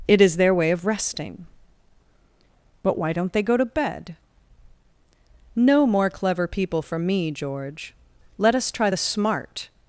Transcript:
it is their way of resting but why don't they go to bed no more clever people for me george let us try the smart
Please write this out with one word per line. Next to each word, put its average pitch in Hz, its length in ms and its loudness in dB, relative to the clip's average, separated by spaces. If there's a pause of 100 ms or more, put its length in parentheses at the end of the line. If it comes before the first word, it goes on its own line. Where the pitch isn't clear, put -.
it 202 140 6
is 175 160 6
their 185 160 4
way 165 180 2
of 175 160 -2
resting 170 600 -6 (1400)
but 190 160 0
why 165 140 -2
don't 175 220 -4
they 214 80 0
go 233 160 0
to 254 80 2
bed 226 500 -6 (1400)
no 277 300 6
more 196 240 2
clever 180 380 -2
people 175 340 -2
for 165 180 -6
me 170 340 -2
george 139 640 -10 (440)
let 220 160 4
us 262 160 -2
try 214 200 0
the 190 100 2
smart - 720 -4 (200)